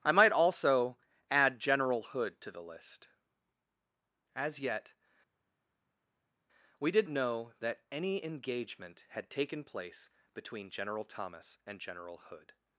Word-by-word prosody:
I 150 - +6
might 215 +7 +10
also, 130 -8 +4 0.3
add 135 -3 +6
General 135 -2 +3
Hood - - -5
to - - -11
the 85 - -13
list. 85 -1 -16 1.3
As 150 +2 -3
yet,: 135 -2 -4 1.8
we 145 - +1
did 215 +2 +4
know 120 -5 -2
that 115 - -4
any 190 +5 -3
engagement 120 - -7
had - - -9
taken 145 +2 -4
place 90 -9 -11 0.2
between 100 -3 -11
General 105 +3 -5
Thomas 90 -7 -11
and 100 -2 -12
General 85 -1 -11
Hood. - - -19
125 Hz, 120 wpm, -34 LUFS, 105-145 Hz, 1.8 s, might